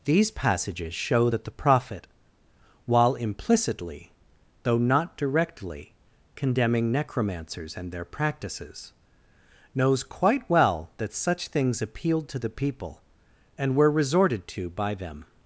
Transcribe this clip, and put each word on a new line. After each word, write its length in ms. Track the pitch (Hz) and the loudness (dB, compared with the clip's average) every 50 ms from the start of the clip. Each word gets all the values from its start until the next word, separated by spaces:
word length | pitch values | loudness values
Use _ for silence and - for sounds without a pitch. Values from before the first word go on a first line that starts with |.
| _ | _
These 260 | 143 151 190 214 214 | 4 4 4 4 2
passages 640 | - - - 123 95 90 - 104 85 90 85 80 85 | -2 -2 0 0 0 0 -2 -6 -6 -6 -8 -8 -6
show 340 | - - - 127 120 120 | -8 -2 0 2 4 4
that 180 | 120 117 110 - | 2 2 -2 -6
the 60 | - | -10
prophet, 580 | - - - 147 135 123 - - 107 87 - _ _ _ _ _ _ _ _ _ _ _ _ _ _ _ _ | -14 -2 4 4 4 4 2 -4 -12 -14 -14 _ _ _ _ _ _ _ _ _ _ _ _ _ _ _ _
while 300 | - 117 120 120 123 127 | 2 4 4 4 4 2
implicitly, 1000 | 120 120 107 98 - - - 233 226 - - 107 - 87 85 73 - - _ _ _ _ _ _ _ _ _ _ _ _ | 0 -4 -6 -6 -6 0 2 2 2 2 -2 -4 -6 -8 -10 -10 -12 -16 _ _ _ _ _ _ _ _ _ _ _ _
though 140 | 123 117 | 2 2
not 400 | 120 120 123 131 147 165 170 _ | 4 4 4 2 2 0 -2 _
directly, 760 | - 147 135 135 160 170 165 - - 101 87 78 73 78 _ _ _ _ _ _ _ _ _ _ | -4 -4 0 2 0 0 0 -6 -12 -10 -10 -10 -10 -14 _ _ _ _ _ _ _ _ _ _
condemning 560 | - 143 131 123 127 120 117 120 117 113 113 | -4 -2 0 2 2 2 2 2 2 2 0
necromancers 840 | 117 139 151 - - 127 110 98 90 82 80 - - 87 80 78 - | 0 -2 -2 -2 -2 -2 -2 -2 -2 -6 -10 -10 -10 -10 -10 -10 -10
and 160 | 92 90 90 | -10 -10 -8
their 140 | 87 87 85 | -8 -8 -10
practices, 880 | - - - 151 151 147 - - 92 - - 78 76 - - - - _ _ _ _ _ _ _ _ _ _ _ _ _ _ _ _ _ | -10 -6 -4 -4 -4 -4 -6 -10 -10 -10 -12 -14 -14 -14 -18 -20 -20 _ _ _ _ _ _ _ _ _ _ _ _ _ _ _ _ _
knows 300 | 131 131 135 135 127 - | 2 2 4 2 2 -2
quite 440 | - - - 180 196 262 269 - - | -10 -4 2 2 2 2 2 0 2
well 440 | 170 165 139 104 87 80 82 - _ - | 4 6 6 4 4 -2 -8 -12 _ -6
that 160 | 113 98 - | -6 -6 -6
such 320 | - - 175 175 175 - | -4 -2 -2 -2 -2 -4
things 340 | - - 156 135 127 117 - | -4 -2 0 2 2 0 0
appealed 480 | 117 104 _ - - 165 160 160 151 - | -4 -6 _ -4 -2 0 0 0 -2 -6
to 100 | - 127 | -8 -6
the 120 | 110 110 | -6 -6
people 540 | - - 135 143 127 - 92 78 78 - _ _ _ _ _ _ _ _ _ _ _ | -4 -2 -4 -4 -4 -4 -10 -10 -10 -14 _ _ _ _ _ _ _ _ _ _ _
and 180 | - 139 135 131 | -4 -2 0 4
were 160 | 139 151 151 | 4 4 4
resorted 560 | 147 156 147 127 147 180 196 170 127 98 - - | 4 2 0 2 4 4 4 4 2 -2 -6 -10
to 200 | - - 90 87 | -8 -6 -6 -6
by 240 | 85 107 104 104 107 | -4 -4 -4 -4 -4
them. 340 | 92 95 82 73 76 78 _ _ _ _ | -6 -8 -10 -10 -12 -16 _ _ _ _